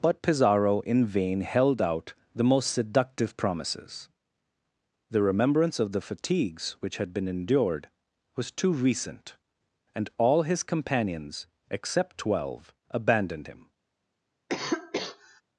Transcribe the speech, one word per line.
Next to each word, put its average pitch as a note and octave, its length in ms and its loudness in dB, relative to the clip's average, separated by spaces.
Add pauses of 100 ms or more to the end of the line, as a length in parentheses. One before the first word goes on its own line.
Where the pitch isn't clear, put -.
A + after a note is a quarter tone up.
But E3+ 220 2
Pizarro G#2 560 4
in B2 260 4
vain F#2+ 360 0
held B2+ 400 2
out E2 340 -2 (180)
the A#2 100 0
most B2+ 280 4
seductive A#2+ 680 0
promises; - 720 -6 (1000)
the A2 100 2
remembrance C3+ 580 2
of G#2+ 120 0
the G2 100 -2
fatigues G#2+ 800 -4
which - 180 -8
had F2+ 160 -6
been F#2+ 140 -2
endured F2+ 600 0 (480)
was B2 140 -4
too F#3+ 240 0
recent, B2 640 -2 (560)
and G#2+ 220 -4
all C#3 280 4
his E3+ 180 -2
companions G#2 880 -4 (220)
except - 460 -4
twelve D2 580 -4 (140)
abandoned G#2 600 -2
him. - 260 -20 (1900)